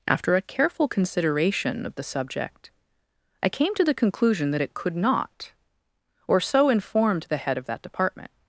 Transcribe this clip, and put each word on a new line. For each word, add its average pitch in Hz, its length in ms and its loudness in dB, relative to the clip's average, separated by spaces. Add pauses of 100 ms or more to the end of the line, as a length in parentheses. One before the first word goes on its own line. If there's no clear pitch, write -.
After 180 280 2
a 185 60 2
careful 302 460 0
consideration 170 960 0
of 143 100 -8
the - 80 -8
subject - 680 -6 (720)
I 190 60 2
came 349 260 0
to - 80 2
the 311 100 2
conclusion 196 580 2
that 147 100 0
it 143 140 -2
could 170 220 -6
not, - 560 -2 (760)
or 185 120 4
so 277 280 4
informed 220 640 0
the 151 80 -2
head 135 180 -2
of 131 100 -8
that 113 160 -6
Department. - 480 -4 (180)